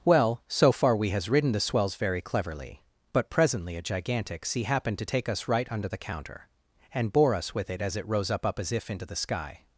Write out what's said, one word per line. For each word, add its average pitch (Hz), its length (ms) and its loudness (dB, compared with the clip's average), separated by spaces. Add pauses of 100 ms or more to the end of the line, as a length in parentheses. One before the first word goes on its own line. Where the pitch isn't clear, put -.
"Well, 123 440 4
so - 240 6
far 127 240 4
we 104 160 0
has 95 180 -2
ridden 143 220 2
the 104 80 0
swells 101 340 0
very 92 300 -2
cleverly; 78 580 -4 (320)
but - 160 2
presently 107 460 2
a 85 80 -6
gigantic 101 640 -4
sea 120 160 -2
happened 120 340 -2
to 113 80 -4
take 123 240 -2
us - 220 -4
right 123 200 0
under 104 200 -4
the 95 80 -6
counter, - 500 -10 (460)
and 117 180 -2
bore 147 240 6
us - 180 -4
with 101 160 -4
it 92 120 -6
as 101 160 -2
it 98 100 -6
rose 104 240 0
up 104 140 -2
up 104 160 -2
as 92 100 -6
if 117 180 -4
into 92 160 -6
the 87 120 -10
sky. - 480 -6 (140)